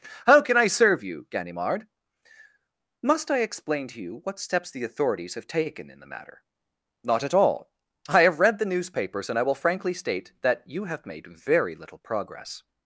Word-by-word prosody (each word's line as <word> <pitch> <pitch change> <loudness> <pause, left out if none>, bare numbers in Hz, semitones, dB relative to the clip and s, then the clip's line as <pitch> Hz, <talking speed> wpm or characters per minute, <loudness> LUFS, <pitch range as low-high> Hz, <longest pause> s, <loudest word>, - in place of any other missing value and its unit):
How 285 +4 +10
can 245 -3 +2
I 240 -2 +7
serve 225 - +4
you, 95 -3 -10
Ganimard?" 90 - -5 1.2
"Must 310 +5 +1
I 270 -5 +2
explain 150 - -4
to 120 -1 -14
you 85 - -11
what 195 0 -7
steps 180 -3 -3
the 125 - -9
authorities 90 -7 -3
have 115 - -11
taken 155 - -5
in 70 - -25
the 70 0 -23
matter?" - - -15 0.6
"Not - - 0
at - - -2
all. - - +3 0.4
I - - +7
have 170 -4 +5
read 215 +4 +5
the 210 -3 -3
newspapers 175 - -4
and 115 - -3
I - - +2
will 140 - +1
frankly 180 +6 -1
state - - -6
that - - 0
you 185 +8 -7
have 160 -5 -8
made 80 0 -13
very 85 -1 0
little - - -19
progress." - - -8
170 Hz, 185 wpm, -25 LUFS, -, 1.2 s, How